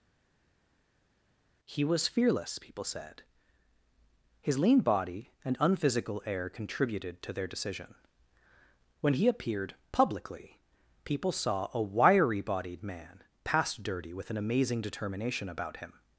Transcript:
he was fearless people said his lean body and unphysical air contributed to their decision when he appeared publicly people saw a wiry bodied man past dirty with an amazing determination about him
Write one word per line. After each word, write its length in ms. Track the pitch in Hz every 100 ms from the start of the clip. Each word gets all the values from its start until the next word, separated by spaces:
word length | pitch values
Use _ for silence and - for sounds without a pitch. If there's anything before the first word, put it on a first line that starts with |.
| _ _ _ _ _ _ _ _ _ _ _ _ _ _ _ _
he 200 | - -
was 240 | 143 170 -
fearless 500 | - 247 123 82 -
people 260 | - -
said 380 | 95 - 76 - _ _ _ _ _ _ _ _ _ _ _ _
his 180 | - 135
lean 220 | 190 269
body 500 | 139 101 90 90 - _
and 120 | 135 127
unphysical 640 | 160 190 147 117 110 104 -
air 240 | 95 92
contributed 720 | - 104 - 127 101 90 85
to 100 | -
their 140 | 98 92
decision 480 | - 107 92 90 - _ _ _ _ _ _ _ _ _ _
when 140 | 147
he 140 | 131 226
appeared 460 | 233 123 101 95 - _
publicly 720 | - 240 98 - 82 - _ _ _ _ _
people 280 | - 147 185
saw 360 | - 120 98 98
a 80 | 120
wiry 580 | 104 101 147 196 139 101
bodied 420 | 98 92 90 87
man 420 | 101 87 - 90 - _
past 380 | - 156 - -
dirty 320 | 101 92 85
with 160 | 90 -
an 80 | 107
amazing 440 | 104 127 123 117
determination 680 | 104 - 101 95 117 - 98
about 300 | 82 82 -
him 220 | 87 - _